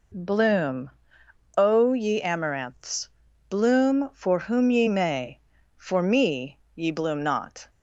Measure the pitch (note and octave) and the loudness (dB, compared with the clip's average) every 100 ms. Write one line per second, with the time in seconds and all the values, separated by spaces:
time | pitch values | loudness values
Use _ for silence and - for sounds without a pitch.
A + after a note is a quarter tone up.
0 | _ F#3 F3 G#3 A3 G3+ D3 C3 C#3 _ | _ -12 -4 2 4 2 0 -4 -10 _
1 | _ _ - _ _ - G3+ A3 B3 C4 | _ _ -20 _ _ 2 4 4 4 2
2 | G#3+ G#3+ F3+ E3+ D#3 C#3 B2+ - - - | 0 -2 -2 -4 -4 -4 -8 -12 -10 -10
3 | - _ _ _ _ G3 A#3 B3+ C4 C#4 | -10 _ _ _ _ -2 2 4 2 0
4 | C#4 _ F#3+ F3+ F#3+ B3 B3 A#3+ A3+ G3 | -2 _ -2 -2 0 0 2 2 2 0
5 | F3 C3+ B2 - _ _ _ _ - F#3 | 0 -2 -6 -16 _ _ _ _ -4 -2
6 | F3+ B3+ A3+ C3+ C3 _ _ - E3 D#3+ | 2 2 2 -2 -8 _ _ -6 -6 -2
7 | D#3+ D3 D3 B2+ F2+ - - _ | -4 -2 -2 -2 -4 -18 -20 _